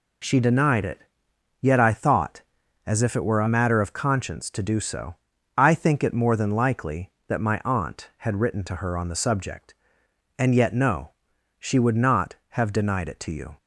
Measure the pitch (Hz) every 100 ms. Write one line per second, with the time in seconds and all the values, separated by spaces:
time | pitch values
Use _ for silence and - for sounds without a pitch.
0 | _ _ - 135 120 123 147 117 90 -
1 | _ _ _ _ _ _ 127 127 113 110
2 | 151 117 78 - _ _ _ _ - 107
3 | 120 123 87 110 110 117 120 113 101 -
4 | 139 131 - 80 - - 98 110 - 65
5 | 60 - _ _ _ - 139 165 170 147
6 | 127 117 120 110 104 107 131 123 80 78
7 | 95 _ _ 90 107 107 - 123 73 -
8 | - _ 117 101 117 101 92 90 92 87
9 | 87 85 127 101 - 50 _ _ _ _
10 | _ _ _ - 127 123 117 120 135 80
11 | 71 _ _ _ _ _ - 131 117 113
12 | 127 113 76 - _ - 113 107 104 95
13 | 82 - - 76 65 73